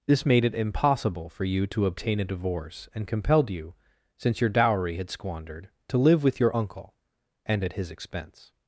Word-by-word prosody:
This 145 0 +4
made 120 -4 +6
it 120 - 0
impossible 110 - 0
for 95 - -5
you 95 +1 0
to 105 0 -1
obtain 105 +3 -2
a 100 - -1
divorce 90 -3 -6
and 110 -2 -6
compelled 125 +5 +3
you, 85 -2 -9 0.4
since 120 -1 -1
your 120 - +4
dowry 100 -7 +2
had 95 -1 -7
squandered, 80 -1 -9 0.2
to 125 - +1
live 155 +3 +6
with 135 -2 +2
your 120 -1 +3
uncle 100 -5 -5 0.5
and 105 -3 0
at 90 - -4
his 95 -3 -6
expense. - - -12
105 Hz, 185 wpm, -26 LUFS, 90-120 Hz, 0.5 s, made